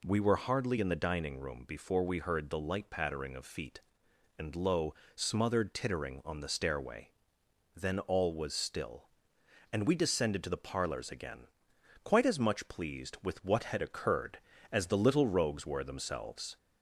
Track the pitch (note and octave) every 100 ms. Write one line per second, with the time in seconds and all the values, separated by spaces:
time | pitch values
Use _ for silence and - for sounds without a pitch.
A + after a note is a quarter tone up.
0 | - G#2 G2+ F#2 - C3 B2 B2 F#2+ E2
1 | F2 F2 D2+ C2+ C2+ B1 B1 D2+ - F#2
2 | F2+ F2+ F2 E2 D2 D#2 D2+ G2 - -
3 | D2+ C#2 C2+ C2 - - C#2+ - _ _
4 | _ _ _ - D#2+ E2 F#2 F2 D#2 -
5 | - - - A2 A2+ A#2 G#2 - A#2 E2+
6 | C#2 C2+ D#2 D2+ C#2+ - F2 D2 B1+ A1+
7 | - _ _ _ _ _ _ F2 F#2+ F#2+
8 | - F#2 F2+ D#2+ D2+ - - E2+ A#1+ A#1+
9 | _ _ _ _ _ - - A2 G#2 E3
10 | F3 - A#2 G2 F2 F2 - F#2+ F2 C2
11 | - C2 B1+ A1+ - _ _ _ - -
12 | - G#3+ A#3+ D#3+ A2 G2+ - - D#2+ C2+
13 | C2 - - - F#2 G2+ - - D2+ -
14 | - D2+ B1 - _ - - A2 F2 G#2
15 | A2+ D3 B2+ F#2 D2+ D2 D2+ C#2 C2+ C2+
16 | - B1+ A1 - - - _ _